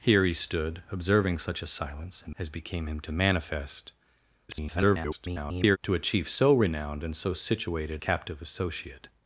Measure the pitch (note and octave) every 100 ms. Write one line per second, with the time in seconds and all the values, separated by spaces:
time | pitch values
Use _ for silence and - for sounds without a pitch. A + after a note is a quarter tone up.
0 | - G2+ F#2 E2+ - E2+ D#2+ D#2+ - F#2
1 | E2+ G#2 F#2+ F2 - E2 D2+ - D2+ D2
2 | F2 - - - E2 E2 - F2 D#2 D#2
3 | - D#2 F#2+ F2+ - D2+ C#2+ - - _
4 | _ _ _ _ - - D2+ F#2+ G2 F#2
5 | D#2 - F2+ F2 D2 F2+ G#2 G2 - F2
6 | - G2+ E2+ - C3+ C3+ G2 D2+ D2 D2
7 | E2 D#2 F#2+ E2+ - A2 - E2 D2+ D#2
8 | - F2 - D#2 E2+ - F2+ - - -
9 | - _